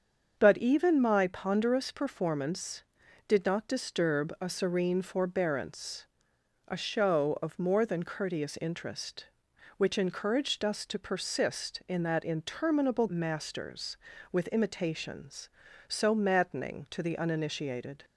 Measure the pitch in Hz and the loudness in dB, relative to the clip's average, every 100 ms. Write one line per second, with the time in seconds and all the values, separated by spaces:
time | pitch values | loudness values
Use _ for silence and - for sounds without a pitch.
0 | _ _ _ _ 208 190 240 285 359 302 | _ _ _ _ 6 8 4 4 6 6
1 | 233 208 185 - 190 202 233 254 - - | 6 4 2 -2 0 2 4 0 -2 -6
2 | 277 - 175 151 139 185 - - _ _ | -6 -2 -2 0 -2 -4 -8 -12 _ _
3 | - - - 208 190 202 - 262 - - | -20 -20 2 2 4 -2 -2 -6 -2 0
4 | 170 147 160 - 180 - 185 175 180 180 | 2 2 -2 -6 -8 -2 0 2 2 0
5 | 185 190 185 190 170 139 85 - - - | -2 -2 -2 0 0 0 -4 -10 -12 -12
6 | - _ _ _ _ _ - 185 - - | -16 _ _ _ _ _ -10 -6 -4 2
7 | 202 160 147 - 160 - 180 202 226 170 | 4 4 2 -2 -6 -2 2 2 2 -2
8 | 175 - 190 170 147 - 165 170 - - | -4 -4 -2 -2 -4 -4 -6 -4 -8 -8
9 | - - - _ _ _ - _ 190 - | -10 -12 -20 _ _ _ -20 _ 0 2
10 | 185 - 208 247 277 - 214 208 - 202 | -2 -2 0 0 0 -2 -2 -2 -6 -8
11 | - 190 - - 190 - - - - 180 | -4 -6 -4 0 0 -2 -10 -12 -4 -2
12 | 170 165 - 160 - - 320 294 269 247 | 2 0 0 -4 -4 -2 2 4 2 2
13 | 220 170 165 156 - - 73 64 - - | 0 0 -2 -4 -6 -10 -10 -10 -12 -12
14 | - - - 180 170 226 202 - 170 160 | -18 -20 -2 -2 0 0 0 0 -4 -4
15 | - - 135 - - _ - - - - | -8 -10 -12 -16 -18 _ -20 -20 -10 0
16 | 214 220 196 185 180 131 131 - 139 - | 2 4 4 4 2 -2 -6 -8 -10 -6
17 | 170 - 170 160 151 - 143 123 123 143 | -4 -2 -2 0 -2 -4 -6 -6 -8 -14
18 | - | -20